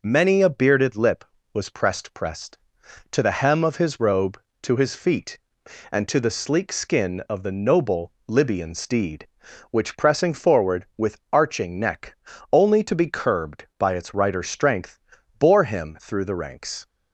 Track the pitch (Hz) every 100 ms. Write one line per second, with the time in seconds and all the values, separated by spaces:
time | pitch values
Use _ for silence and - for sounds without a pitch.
0 | 104 139 185 196 190 143 131 139 131 104
1 | 113 87 - _ _ 107 - - 101 -
2 | - - 82 80 - _ _ _ - -
3 | _ - 107 - 135 156 160 - 170 -
4 | 113 98 95 - _ _ - 123 131 -
5 | 180 135 - - _ _ - - - 104
6 | 104 143 117 - - 156 196 - - 147
7 | 92 90 - 101 98 98 107 175 131 90
8 | 85 _ - 113 139 92 82 85 - 120
9 | 90 76 - _ - - _ 113 107 -
10 | 151 151 180 143 175 135 95 90 - -
11 | 107 - _ 143 156 - 92 90 107 -
12 | - _ - - - 156 208 214 214 165
13 | 170 - 131 92 78 76 - _ 98 90
14 | - 98 98 90 87 - 143 104 - _
15 | _ _ _ _ 151 208 135 101 78 78
16 | - 101 95 90 71 64 - - - _
17 | _